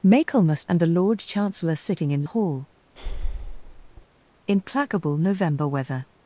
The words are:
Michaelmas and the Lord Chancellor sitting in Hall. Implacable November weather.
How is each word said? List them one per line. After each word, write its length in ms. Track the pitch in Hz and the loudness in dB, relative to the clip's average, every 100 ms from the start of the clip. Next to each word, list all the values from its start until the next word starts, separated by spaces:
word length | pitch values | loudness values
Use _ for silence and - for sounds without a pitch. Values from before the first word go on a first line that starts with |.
Michaelmas 600 | 190 240 330 254 165 151 - | 8 6 4 4 4 2 0
and 100 | 175 | 2
the 80 | |
Lord 340 | 165 175 190 220 | 2 2 2 0
Chancellor 560 | - 202 202 - 165 | -4 -2 -2 -2 -2
sitting 360 | 156 - 185 147 | -2 -2 -2 -2
in 180 | 143 | -2
Hall. 440 | 147 233 190 135 139 _ _ - - - - - - - - - - - - _ _ _ - | -2 -2 -2 -4 -10 _ _ -10 -6 -4 -4 -4 -8 -12 -14 -18 -20 -20 -20 _ _ _ 0
Implacable 720 | 196 - 269 277 202 151 147 | 0 0 -4 -2 -2 0 0
November 500 | 185 196 175 143 147 | 0 2 0 0 0
weather. 400 | 139 131 131 135 _ | -2 -4 -6 -8 _